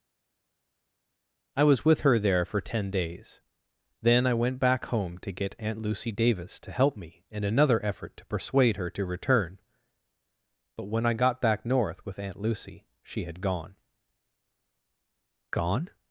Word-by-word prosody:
I 145 - +5
was 140 -3 +5
with 160 -1 +6
her 135 -5 +5
there 95 -4 +2
for 105 - -2
ten 100 -1 -4
days; 90 -3 -5 0.6
then 120 +2 +5
I 125 - +3
went 120 +2 0
back 130 -1 +2
home 95 -7 -3
to 100 - -7
get 100 +1 -4
Aunt 110 0 -4
Lucy 110 +2 -3
Davis 105 -4 0
to - - -12
help 135 0 +3
me 85 -2 -14
in 105 -1 -5
another 115 +2 +4
effort 105 -1 -5
to - - -18
persuade 125 -6 +2
her 90 -3 -4
to 100 - -4
return. 95 0 0 1.2
But - - -8
when 115 +3 -1
I 120 - +3
got 125 +2 +2
back 110 -3 +1
North 125 -2 0
with 100 -2 -9
Aunt 100 -1 -7
Lucy 110 0 -4 0.2
she - - -6
had 85 +1 -10
gone." 95 -2 -3 1.8
"Gone?" 105 - -1
110 Hz, 155 wpm, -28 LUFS, 95-125 Hz, 1.8 s, with